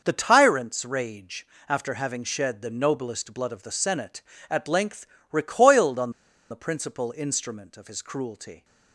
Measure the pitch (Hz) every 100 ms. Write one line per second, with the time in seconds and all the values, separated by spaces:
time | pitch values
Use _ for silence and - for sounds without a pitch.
0 | - - - 247 277 139 117 - 123 135
1 | 117 104 92 - - - - 139 - 117
2 | 135 123 117 - 135 107 117 117 143 143
3 | 123 110 - 113 123 110 117 - 196 175
4 | 101 - _ - - 156 151 170 208 -
5 | - _ _ 156 151 - 254 277 160 123
6 | 123 - _ _ _ - - 160 139 -
7 | 120 131 147 135 - 107 98 - 101 101
8 | - 139 123 101 - 80 _ _ _